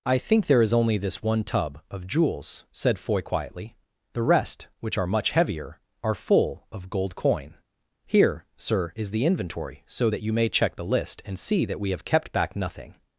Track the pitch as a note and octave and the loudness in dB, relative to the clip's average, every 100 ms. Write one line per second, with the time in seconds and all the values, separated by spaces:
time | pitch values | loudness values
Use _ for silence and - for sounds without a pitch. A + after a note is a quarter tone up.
0 | C3+ C3 - A3 - B2+ A2 A#2 A2+ G#2+ | 0 -2 2 2 6 6 6 4 4 2
1 | F#2+ - A2 A2 G#2 G#2+ D#2 D2 _ G2 | 0 0 0 0 0 -2 -2 -8 _ -10
2 | F#2 C3+ D3 D2+ D2 - _ - C3 G#2+ | -4 0 0 0 -6 -8 _ -2 0 0
3 | - G2+ - E2+ D2 F2 G#2+ _ _ _ | 0 -2 0 -4 -4 -10 -12 _ _ _
4 | _ A#2 A#2 E3 B2 - - _ A2+ G#2 | _ -2 2 2 2 -6 -8 _ -4 -2
5 | F2+ G#2+ - D#3+ D3+ D#2+ C#2 - _ _ | 0 0 0 0 0 -2 -8 -14 _ _
6 | A2 G#2 - F#3+ E2+ C#2+ _ G2+ F#2 G2 | -4 -4 2 2 2 -4 _ -12 -4 -2
7 | F#2+ - C#3+ F2 C#2+ - _ _ _ _ | -2 0 0 0 -4 -18 _ _ _ _
8 | _ G#3 C3 D2 _ _ - G#2+ E2+ - | _ 4 4 2 _ _ 0 0 -2 -4
9 | G2+ A2 C#3+ E3+ F2+ - C#2+ C#2+ - - | -4 0 0 0 -2 -6 -8 -12 -4 0
10 | A#2 G2 G#2+ A2 A#2 - G2+ - F2 A2+ | 0 0 -2 0 0 0 0 -2 -2 -2
11 | - - - F#2+ - G#3 G2+ E2 G2+ F2+ | -2 -8 -6 -2 0 0 0 -2 -2 -4
12 | - D#3+ - G2 E2 G#2 F#2 - A#1+ - | 0 -2 0 -2 -2 -2 -6 -8 -18 -20
13 | _ | _